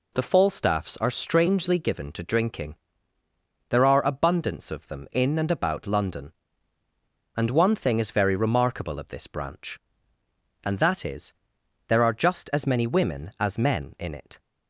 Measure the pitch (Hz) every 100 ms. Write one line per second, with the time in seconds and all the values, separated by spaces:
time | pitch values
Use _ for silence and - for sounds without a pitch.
0 | _ - - 185 196 - 95 80 - -
1 | 120 - - 165 175 196 165 180 135 92
2 | 73 - 87 117 113 - 73 - _ _
3 | _ _ _ _ _ _ _ 123 135 135
4 | 139 135 - 180 101 80 - 76 _ 71
5 | - 131 131 160 156 170 82 78 - 104
6 | 98 73 71 _ _ _ _ _ _ _
7 | _ _ _ - 113 135 190 220 131 113
8 | 110 - 98 95 110 120 123 - 85 71
9 | 67 64 - 73 69 71 - - _ _
10 | _ _ _ _ _ _ 101 98 165 185
11 | - 69 - _ _ _ _ _ _ 113
12 | 117 113 170 180 - 147 139 120 117 170
13 | 120 69 85 - 104 101 127 98 67 -
14 | 87 73 _ - _ _